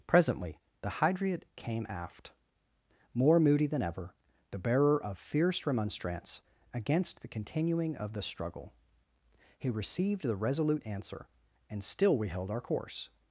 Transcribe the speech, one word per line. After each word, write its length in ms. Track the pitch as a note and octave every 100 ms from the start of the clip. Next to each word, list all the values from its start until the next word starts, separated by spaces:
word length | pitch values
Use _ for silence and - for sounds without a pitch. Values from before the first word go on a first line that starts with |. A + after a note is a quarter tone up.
| -
Presently 520 | F3 D#3 D2+ F2+ - _ _
the 80 | G2+
Hydriot 560 | - D#3+ F#3 F#3+ F3+ -
came 300 | - - A2+ A2
aft, 460 | F#2 E2+ - - _ _ _ _ _ _ _ _
more 260 | A#2+ C3+ E3+
moody 280 | D3+ D3 D3
than 140 | D3
ever, 340 | F2+ F2+ F2+ _ _ _ _
the 80 | F#2+
bearer 420 | A#2 B2+ C#3+ D3
of 160 | G2+ F#2+
fierce 480 | - D3 F3 F3
remonstrance 760 | - B2 G#2+ - F2+ E2+ - - _ _ _
against 480 | A#2+ G#2+ D#3+ F#3 -
the 60 | -
continuing 680 | - - D#3 E3 E3 D#3+
of 180 | D3 G#2
the 80 | G#2+
struggle; 520 | - - E2+ D2+ C2+ _ _ _ _ _ _ _ _ _
he 100 | C3
received 540 | G#2+ G2+ - G3 G3+
the 120 | C3
resolute 500 | G2 A2 D3 D#3 D3+
answer, 420 | A2 G2 - - - _ _ _ _
and 140 | G#2
still 340 | - - G3 C3
we 120 | G2+
held 200 | F2 G2
our 120 | A2+
course. 500 | - D#3 - - - _ _